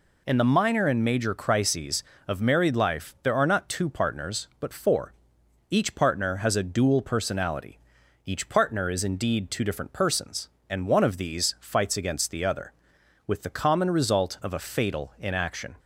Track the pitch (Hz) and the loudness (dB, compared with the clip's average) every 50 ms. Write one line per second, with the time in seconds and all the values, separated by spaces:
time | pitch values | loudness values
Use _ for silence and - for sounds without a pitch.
0 | _ _ _ _ _ - 131 123 120 123 135 170 202 226 233 220 196 156 127 117 | _ _ _ _ _ 0 2 4 4 6 4 4 4 4 2 2 2 2 2 2
1 | 113 117 120 127 117 110 98 - - - 110 107 101 - - 82 76 71 - - | 2 2 2 0 0 -2 -4 -2 0 2 2 2 2 0 -2 -4 -4 -6 -6 -6
2 | - - - - _ - 101 87 110 120 139 170 180 165 123 117 107 92 82 76 | -6 -10 -20 -16 _ -6 -4 0 2 2 2 4 2 2 2 2 2 2 0 -4
3 | - - - _ _ 131 113 131 139 156 202 180 - _ - - 180 156 - - | -8 -14 -20 _ _ 0 2 2 2 2 2 0 0 _ -4 -4 -4 -4 0 0
4 | 95 78 60 71 73 85 107 - - _ _ _ - - - - - 214 151 80 | 0 0 0 -4 -8 -6 -6 -8 -8 _ _ _ -10 -8 -8 -2 2 2 2 2
5 | - - - _ _ _ _ _ _ _ _ _ _ _ 180 214 208 - _ - | 0 -8 -16 _ _ _ _ _ _ _ _ _ _ _ 0 0 0 0 _ 2
6 | 151 131 78 92 98 92 92 95 104 113 101 104 92 90 90 113 127 135 135 135 | 2 2 2 2 -2 -2 -2 0 0 2 2 2 -2 0 2 2 4 4 4 2
7 | - - 123 113 - - 101 98 92 87 76 69 - - - _ _ _ _ _ | 2 0 -2 -2 -2 -2 -2 -2 0 -2 -2 -4 -8 -12 -20 _ _ _ _ _
8 | _ _ _ _ _ - 95 - - _ - 208 233 - 113 104 92 90 90 90 | _ _ _ _ _ -6 -6 -6 -6 _ 2 2 2 2 0 -2 -2 0 -2 -2
9 | 101 98 95 92 117 117 117 110 98 - - - 113 104 98 - - - - - | -2 -2 -2 0 0 0 0 0 -2 -4 -4 -4 -2 -2 -2 -4 -10 -12 -2 -2
10 | 190 170 - - - - - - - _ _ _ _ _ 98 95 92 95 120 208 | 0 0 0 -2 -6 -8 -10 -12 -12 _ _ _ _ _ -6 -4 0 2 4 4
11 | 202 123 92 87 92 82 80 85 85 - - _ - - - 113 104 95 - 104 | 4 2 0 -2 -6 -6 -2 -2 -2 -2 -4 _ -14 -2 0 0 0 0 -2 -4
12 | 87 92 80 - - - - 82 87 95 90 - - - _ _ _ _ _ _ | -2 -4 -2 -4 -4 -4 -4 -2 -2 -2 -2 -2 -8 -14 _ _ _ _ _ _
13 | _ _ _ _ _ - 101 - - - _ - - 151 156 175 185 180 175 165 | _ _ _ _ _ -4 -4 -4 -4 -10 _ -2 0 2 2 2 2 0 2 0
14 | 135 107 107 98 92 90 - - - 101 87 82 - - - - 117 101 82 76 | 2 4 2 2 2 0 -4 -8 -8 -6 -6 -6 -8 -4 -2 -2 0 0 -2 -4
15 | 71 - - - 98 98 92 92 87 85 - - - - - - _ | -8 -10 -12 -8 -6 -4 -2 -2 -2 -4 -6 -10 -14 -14 -16 -18 _